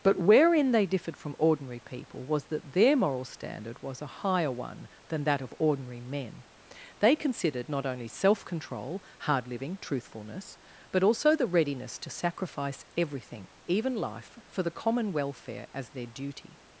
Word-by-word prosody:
But 195 - +6
wherein 275 - +8
they 220 -4 +5
differed 170 -4 -3
from 145 -1 -8
ordinary 145 -6 +2
people 125 +1 -12
was 150 0 -1
that 150 -2 -6
their 235 - +7
moral 135 - +1
standard 115 -1 -10
was 135 0 -8
a 150 - -10
higher 180 -7 +2
one 125 0 -9 0.2
than 155 -2 -2
that 145 -2 +2
of 130 - -9
ordinary 135 -6 0
men. 130 -1 -8 0.6
They 225 +8 +7
considered 170 - -2
not 140 -2 -2
only 125 -3 -4
self 200 - +3
control, 170 +1 -7 0.2
hard 135 -5 +1
living, 135 +9 -6
truthfulness, 125 - -7 0.3
but 185 0 +3
also 235 +10 +6
the 270 -6 +1
readiness 155 - 0
to - - -9
sacrifice 155 -6 -4
everything, 135 - -4 0.2
even 220 +9 +1
life, 230 - -6
for 185 - -3
the 170 - -2
common 225 +3 0
welfare 140 -4 -5
as 135 -3 -7
their 125 -3 -9
duty. 135 +4 -11
150 Hz, 165 wpm, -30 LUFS, 130-195 Hz, 0.6 s, wherein